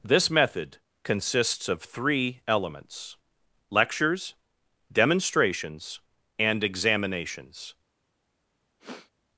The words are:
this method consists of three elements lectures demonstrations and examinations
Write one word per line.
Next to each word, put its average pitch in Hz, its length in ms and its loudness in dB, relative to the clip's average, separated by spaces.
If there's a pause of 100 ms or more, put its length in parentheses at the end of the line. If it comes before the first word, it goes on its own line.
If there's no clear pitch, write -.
this 156 280 4
method 117 460 2 (260)
consists - 640 0
of 90 120 -2
three 127 680 -2
elements 90 680 -4 (520)
lectures 156 640 0 (580)
demonstrations 110 1080 0 (400)
and 110 240 2
examinations 95 1120 -2 (1600)